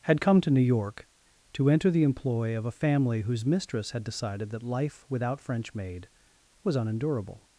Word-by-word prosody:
had 155 -2 +3
come 195 0 +7
to 160 - -2
New 135 -2 +6
York 115 -5 0 0.5
to 140 0 +3
enter 160 +6 +5
the 165 -3 +4
employ 115 -5 0
of 110 - -5
a 120 - -3
family 135 -4 +1
whose 115 +2 -3
mistress 140 - -1
had 120 -2 -6
decided 110 -2 -6
that 115 0 -9
life 130 +4 -4
without 130 +1 -2
French 115 -5 -6
maid 90 -4 -10 0.6
was - - 0
unendurable. 115 0 -3
125 Hz, 180 wpm, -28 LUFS, 110-145 Hz, 0.6 s, come